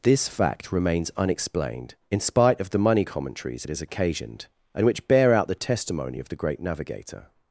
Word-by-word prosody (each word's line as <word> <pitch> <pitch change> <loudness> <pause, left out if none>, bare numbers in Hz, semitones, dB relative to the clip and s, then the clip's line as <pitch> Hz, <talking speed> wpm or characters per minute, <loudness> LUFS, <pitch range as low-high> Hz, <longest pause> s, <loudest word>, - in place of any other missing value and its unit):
This 135 +2 +5
fact - - -2
remains 85 -2 0
unexplained, 85 -9 -3 0.2
in 100 - 0
spite 125 +4 +4
of 95 -1 -6
the 105 - +1
money 105 -1 +4
commentaries 65 -5 -8
it - - -11
has 80 +2 -5
occasioned, 85 0 -4 0.3
and 105 - +2
which 120 - +1
bear 130 -3 +7
out 105 -3 +3
the 95 - -2
testimony 80 - -3
of 65 - -11
the - - -8
great - - -4
navigator. - - -8
95 Hz, 185 wpm, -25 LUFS, 80-115 Hz, 0.3 s, bear